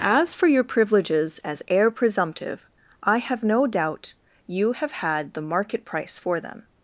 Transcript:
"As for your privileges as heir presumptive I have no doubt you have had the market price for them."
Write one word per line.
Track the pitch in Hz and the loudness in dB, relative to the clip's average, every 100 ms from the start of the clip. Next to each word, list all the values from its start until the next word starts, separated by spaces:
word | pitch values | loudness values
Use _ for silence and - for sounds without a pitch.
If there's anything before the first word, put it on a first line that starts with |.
"As | 196 247 339 | 4 2 2
for | - 349 | 2 4
your | 269 | 4
privileges | 254 240 208 208 170 156 160 - | 2 0 4 2 4 0 0 -4
as | 160 151 - | -6 -10 0
heir | 185 220 | 2 2
presumptive | 226 233 196 165 156 - - _ _ _ _ | 2 0 2 -2 -4 -10 -10 _ _ _ _
I | - 226 | 0 0
have | - 240 | -2 -2
no | 214 226 277 | 2 2 2
doubt | 202 156 151 - - _ _ - | 0 -2 -6 -12 -16 _ _ -8
you | 180 214 | 0 0
have | 247 294 - | 0 -6 -4
had | 165 151 147 | -2 -2 -4
the | 160 | -8
market | 156 175 208 - | -2 -2 -2 -6
price | - 156 151 - | -4 -6 -4 -6
for | 180 170 | -2 -4
them." | - - _ _ | -4 -16 _ _